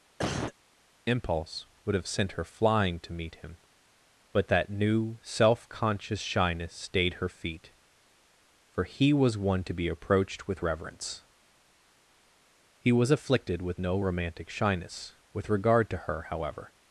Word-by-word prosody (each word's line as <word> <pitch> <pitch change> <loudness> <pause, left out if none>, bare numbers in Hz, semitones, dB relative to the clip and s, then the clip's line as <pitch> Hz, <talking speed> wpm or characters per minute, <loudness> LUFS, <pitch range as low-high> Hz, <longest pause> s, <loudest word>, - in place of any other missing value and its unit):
Impulse 90 -9 -1 0.2
would 105 -1 +1
have 90 - -5
sent 95 -5 -1
her 85 - -5
flying 100 -4 +2
to - - -13
meet 85 0 -8
him, 85 +1 -17 0.7
but - - +3
that - - +3
new, 110 +2 +1
self 115 0 +4
conscious 105 -2 -2
shyness 85 -2 0
stayed 90 -3 +1
her 90 +1 -3
feet, 85 -2 -9 1.0
for 90 - -1
he 140 +9 +4
was 130 -6 +5
one 95 -2 0
to 95 - -5
be 85 -1 -1
approached 95 +3 +1
with 95 -3 -5
reverence. 80 -2 -5 1.5
He 125 - +4
was 120 +2 +5
afflicted 125 -11 +2
with 90 0 -5
no 90 +1 0
romantic 90 -3 -3
shyness 95 -5 -2 0.2
with - - -7
regard 115 +1 +5
to - - -3
her, - - -5
however. - - -7
95 Hz, 140 wpm, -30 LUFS, 85-110 Hz, 1.5 s, was